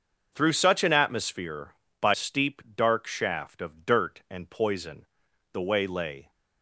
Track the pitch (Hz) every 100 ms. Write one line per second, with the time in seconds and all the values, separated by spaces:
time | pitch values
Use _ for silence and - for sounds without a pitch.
0 | _ _ _ - 156 - 185 185 185 147
1 | 143 117 - - 85 76 73 _ _ _
2 | 107 101 - 139 139 - 117 104 113 113
3 | - - 104 82 71 - 85 80 82 120
4 | 85 - _ 92 85 - 107 98 85 71
5 | _ _ _ _ _ 98 90 104 98 90
6 | 82 69 - _ _ _